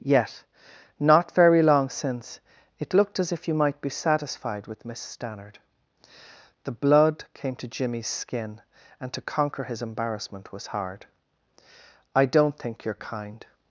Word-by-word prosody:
"Yet, 135 -6 +2 0.6
not 155 +3 +6
very 170 -2 +8
long 145 -4 +5
since, 125 -5 -6 0.4
it - - -7
looked 200 +1 +3
as 180 -2 0
if 175 - -5
you 160 - 0
might 145 -1 +1
be 140 - -3
satisfied 135 -9 -2
with 110 -1 -13
Miss 115 0 -10
Stannard." 105 -3 -11 1.0
The - - -6
blood 150 +5 +4
came 130 -3 -6
to 125 - -9
Jimmy's 120 -2 -4
skin, 110 -2 -5 0.4
and 130 -2 -9
to - - -5
conquer 145 -3 -2
his 120 -2 -7
embarrassment 110 -4 -6
was 100 - -10
hard. 95 -2 -7 1.1
"I 135 0 +7
don't 150 +2 +3
think 115 -4 -9
you're 110 - -3
kind. 105 +1 -11
130 Hz, 150 wpm, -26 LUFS, 110-150 Hz, 1.1 s, very